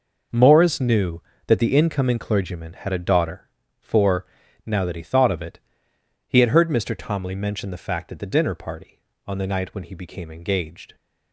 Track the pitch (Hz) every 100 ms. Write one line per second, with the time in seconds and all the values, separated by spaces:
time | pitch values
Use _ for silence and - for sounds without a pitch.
0 | _ _ _ 120 127 151 175 - 123 113
1 | 92 82 _ _ - 107 117 135 160 -
2 | 127 120 - 104 92 85 82 - 95 92
3 | 90 92 85 90 _ _ _ _ _ 113
4 | 101 90 - _ _ _ - 104 92 85
5 | - 131 127 82 82 - _ _ _ _
6 | _ _ _ 123 120 147 165 131 - 113
7 | - 101 92 95 101 101 101 90 - 85
8 | - 80 98 139 143 87 - 80 - _
9 | _ _ - 98 95 95 92 101 90 87
10 | 92 - 80 80 85 95 80 82 - _
11 | _ _ _